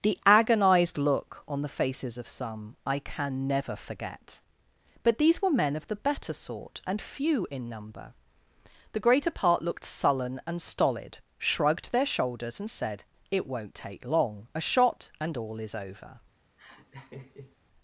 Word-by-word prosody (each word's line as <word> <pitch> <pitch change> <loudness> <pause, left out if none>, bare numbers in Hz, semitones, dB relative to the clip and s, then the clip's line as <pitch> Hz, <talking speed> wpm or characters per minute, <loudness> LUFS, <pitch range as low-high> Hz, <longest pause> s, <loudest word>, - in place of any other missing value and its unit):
The 210 -2 +1
agonized 200 -5 +7
look 145 -1 -1
on 145 -1 -4
the 145 -1 -6
faces 130 -2 0
of 120 - -9
some, 110 -2 -3
I 135 0 +1
can 140 -1 -5
never 140 0 -1
forget; - - -10 0.6
but 235 -1 +3
these 330 +5 +4
were 380 - +3
men 150 - +2
of 155 - -7
the 215 - -4
better 280 +8 -2
sort, - - -5
and 195 +3 -2
few 285 - -1
in 125 -4 -7
number: 110 -2 -13 0.8
the 215 - -1
greater 250 +8 +4
part 175 - +2
looked 170 +1 -3
sullen 130 -2 +2
and 170 0 -4
stolid, - - 0 0.2
shrugged 150 +3 +1
their 255 +3 +2
shoulders, 120 - -1
and 210 +2 -3
said, 105 - -1 0.3
'It 195 -1 0
won't 120 -6 -8
take 100 - -8
long; 120 -7 0
a 160 - -3
shot, 250 +7 +3
and 155 -2 -4
all 110 -1 -7
is 110 0 -5
over.' 100 -2 -11
145 Hz, 155 wpm, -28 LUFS, -, 0.8 s, agonized